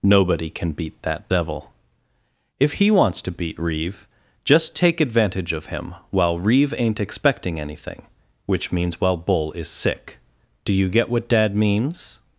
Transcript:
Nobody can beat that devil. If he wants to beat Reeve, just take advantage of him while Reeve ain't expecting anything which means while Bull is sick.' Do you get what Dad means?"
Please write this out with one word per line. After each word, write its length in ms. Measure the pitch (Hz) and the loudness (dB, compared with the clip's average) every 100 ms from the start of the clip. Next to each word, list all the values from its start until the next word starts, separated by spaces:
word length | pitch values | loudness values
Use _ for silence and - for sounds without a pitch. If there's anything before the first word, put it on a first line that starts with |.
Nobody 460 | 101 98 90 82 82 | 6 6 4 0 -4
can 220 | - 87 | -4 -4
beat 320 | 76 80 _ | -4 -8 _
that 280 | 82 78 - | -6 -6 0
devil. 460 | 92 80 73 - _ _ _ _ _ _ _ _ _ | 0 0 -6 -10 _ _ _ _ _ _ _ _ _
If 160 | 147 | -2
he 180 | - 202 | 2 2
wants 300 | 208 110 - | 4 2 0
to 80 | - | -8
beat 260 | 85 82 - | -6 -6 -4
Reeve, 500 | 82 80 82 - _ _ _ _ | -2 -2 -4 -8 _ _ _ _
just 320 | - 156 - | 2 2 2
take 240 | - 175 170 | 0 0 2
advantage 540 | 135 113 104 95 87 | 0 2 2 -2 -4
of 140 | 80 - | -6 -6
him 280 | 73 73 - _ | -10 -8 -14 _
while 280 | 95 87 85 | 2 2 2
Reeve 340 | 98 131 143 131 | 2 4 2 0
ain't 220 | 117 104 | -2 0
expecting 600 | 98 - 143 - 90 80 | -4 0 0 0 -6 -4
anything 440 | 73 78 - - - _ _ _ | -6 -8 -12 -14 -18 _ _ _
which 260 | - 90 - | -4 -4 -2
means 300 | 90 87 - | -2 -2 0
while 160 | 92 87 | -2 0
Bull 340 | 85 87 78 | 0 0 0
is 140 | 85 80 | -6 -6
sick.' 520 | - - - - - _ _ _ _ | -2 -2 -4 -12 -20 _ _ _ _
Do 80 | - | -2
you 140 | 95 95 | 0 2
get 220 | 107 - | 0 0
what 180 | 117 110 | -4 0
Dad 280 | 113 107 | 2 2
means?" 640 | 101 107 101 135 175 - - _ | 2 2 2 -2 -6 -16 -20 _